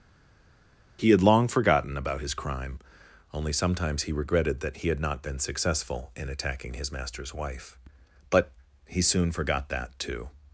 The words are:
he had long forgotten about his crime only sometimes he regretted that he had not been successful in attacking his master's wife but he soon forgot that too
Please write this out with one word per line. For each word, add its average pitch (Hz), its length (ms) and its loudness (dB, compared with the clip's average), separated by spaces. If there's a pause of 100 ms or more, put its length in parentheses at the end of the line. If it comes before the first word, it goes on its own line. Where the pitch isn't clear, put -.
(1000)
he 110 120 8
had 92 100 8
long 113 260 8
forgotten 71 480 2
about 71 240 -4
his 71 140 -6
crime 65 440 -6 (540)
only 76 220 -2
sometimes 87 480 0
he 82 100 -4
regretted 76 480 0
that 76 180 -6
he 85 120 -2
had 73 100 -2
not 73 220 -4
been 69 180 -8
successful 71 760 -4
in 73 140 -8
attacking 64 460 -8
his 67 180 -8
master's 67 420 -10
wife 73 440 -8 (520)
but - 220 4 (340)
he 87 140 -4
soon 87 320 2
forgot 69 380 -2
that 64 280 -6
too 60 300 -8 (260)